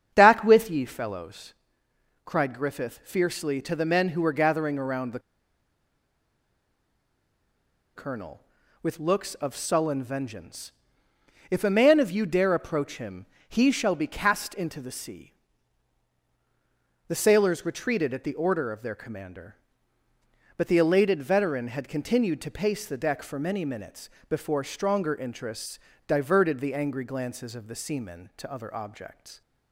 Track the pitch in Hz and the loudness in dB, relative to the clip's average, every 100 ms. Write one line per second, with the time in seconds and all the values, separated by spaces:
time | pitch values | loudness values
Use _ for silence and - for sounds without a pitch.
0 | _ - 202 214 208 220 220 156 123 - | _ 10 10 10 8 8 6 -4 -4 -6
1 | 113 95 85 - - _ _ _ _ _ | -6 -6 -12 -16 -20 _ _ _ _ _
2 | _ _ - 170 139 117 143 - 120 - | _ _ -4 0 0 -2 -6 -4 -8 -8
3 | - 190 175 - 156 139 - 160 160 175 | -6 0 0 0 -4 -4 -4 -4 2 2
4 | 185 160 165 139 156 160 151 139 131 131 | 2 0 0 2 2 2 -2 -4 -4 -4
5 | 127 120 _ _ _ _ _ _ _ _ | -6 -10 _ _ _ _ _ _ _ _
6 | _ _ _ _ _ _ _ _ _ _ | _ _ _ _ _ _ _ _ _ _
7 | _ _ _ _ _ _ _ _ _ - | _ _ _ _ _ _ _ _ _ -14
8 | 143 120 85 - _ _ _ _ 165 - | -8 -8 -10 -16 _ _ _ _ -6 -4
9 | 156 196 - - 139 - - 170 160 135 | 0 0 -2 -8 -8 -6 0 0 2 -2
10 | 123 135 131 107 82 - - _ _ _ | -4 -6 -6 -10 -16 -18 -18 _ _ _
11 | _ _ _ _ - 185 208 202 262 311 | _ _ _ _ -6 -2 2 6 8 8
12 | 220 196 202 180 190 170 - 156 143 - | 4 0 0 2 2 0 0 -2 -2 -8
13 | 110 92 - _ _ - 269 - 220 165 | -10 -12 -16 _ _ 2 4 4 0 0
14 | 156 - 202 208 - - 165 156 127 - | -4 0 2 2 -6 -8 -8 -8 -12 -12
15 | - 87 69 _ _ _ _ _ _ _ | -14 -16 -20 _ _ _ _ _ _ _
16 | _ _ _ _ _ _ _ _ _ _ | _ _ _ _ _ _ _ _ _ _
17 | _ 170 214 208 196 165 170 - - 226 | _ 0 6 6 4 0 -4 -6 -2 0
18 | 143 127 151 - 170 175 123 107 117 104 | 0 -2 -6 -2 0 0 -2 -6 -8 -10
19 | 123 101 95 90 87 _ _ _ _ _ | -10 -12 -14 -16 -20 _ _ _ _ _
20 | _ _ _ _ _ - 170 175 160 190 | _ _ _ _ _ -6 2 4 6 6
21 | 202 170 135 196 196 135 120 127 123 147 | 4 0 2 2 2 -2 -4 -8 -6 -6
22 | - 240 220 151 - - 214 208 - 131 | 0 2 2 -2 -6 -2 -2 -2 -6 -4
23 | 156 139 - 143 160 208 151 117 95 - | -2 -2 -6 -6 -4 -2 -4 -6 -10 -16
24 | - - _ 156 - 147 135 - 196 202 | -20 -20 _ -6 0 -2 -2 -4 0 0
25 | 160 147 127 113 120 113 - - _ _ | 0 -4 -6 -8 -10 -8 -12 -16 _ _
26 | - 147 135 196 175 135 143 135 147 135 | -2 0 4 4 4 0 -4 -2 -4 -4
27 | 123 135 123 - 120 120 107 113 - 143 | -6 -6 -6 -8 -12 -12 -12 -12 -6 -6
28 | 101 87 95 - - 135 113 113 107 107 | -6 -12 -18 -16 -12 -10 -8 -8 -10 -12
29 | 92 - - - _ _ _ | -16 -16 -20 -20 _ _ _